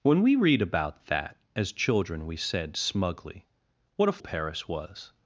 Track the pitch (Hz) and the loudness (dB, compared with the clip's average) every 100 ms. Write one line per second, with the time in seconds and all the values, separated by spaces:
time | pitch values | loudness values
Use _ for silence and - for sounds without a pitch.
0 | 139 160 240 277 180 131 92 85 76 - | 6 6 6 4 4 4 2 0 -2 -6
1 | - 76 71 _ _ - 101 - - 107 | -4 -2 -4 _ _ -6 -6 -2 0 0
2 | 92 80 78 82 - 92 78 - - 101 | 0 -6 -6 -6 -4 -4 -4 -6 -4 -2
3 | 90 87 - 90 _ _ _ _ _ - | -2 -4 -12 -16 _ _ _ _ _ 0
4 | 202 - - 82 80 82 - 80 78 - | 0 0 -6 -4 -4 -6 -8 -8 -8 -16
5 | - _ | -20 _